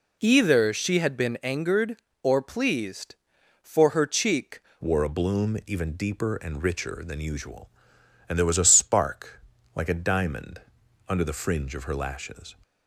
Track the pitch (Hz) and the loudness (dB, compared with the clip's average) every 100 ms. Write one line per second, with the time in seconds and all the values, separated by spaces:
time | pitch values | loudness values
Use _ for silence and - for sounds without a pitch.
0 | _ _ 214 269 196 127 107 107 - 175 | _ _ 4 4 6 4 4 -2 0 0
1 | 156 127 120 117 127 139 165 202 226 226 | 0 -2 -4 -2 -6 -4 -2 0 -2 -8
2 | _ _ 131 135 - 226 262 143 101 92 | _ _ 2 2 0 -4 -2 -2 -4 -10
3 | - - _ _ _ _ - - 156 156 | -16 -18 _ _ _ _ -4 4 6 6
4 | 147 - 226 147 - - _ _ 80 78 | 0 0 2 0 -2 -20 _ _ 0 2
5 | 73 78 90 101 104 110 - 98 80 82 | 2 0 0 0 0 -4 -4 -4 -4 -4
6 | 104 101 110 - 85 73 87 85 - - | -4 -2 -4 -4 -8 -2 -2 -2 -8 -10
7 | 85 73 78 71 - - - _ _ _ | -10 -6 -6 -6 -8 -16 -20 _ _ _
8 | _ _ _ 85 85 87 87 - - 107 | _ _ _ 2 2 4 6 6 6 2
9 | 76 - - - - _ _ - 87 85 | 2 -6 -20 -20 -20 _ _ -6 -4 -2
10 | 90 95 90 64 50 - - _ _ _ | 0 0 0 -4 -10 -18 -20 _ _ _
11 | - 95 76 76 - 80 67 69 67 69 | -4 -2 -2 -4 -4 -2 -4 -8 -6 -6
12 | 67 67 - - - - _ _ | -6 -8 -14 -16 -20 -20 _ _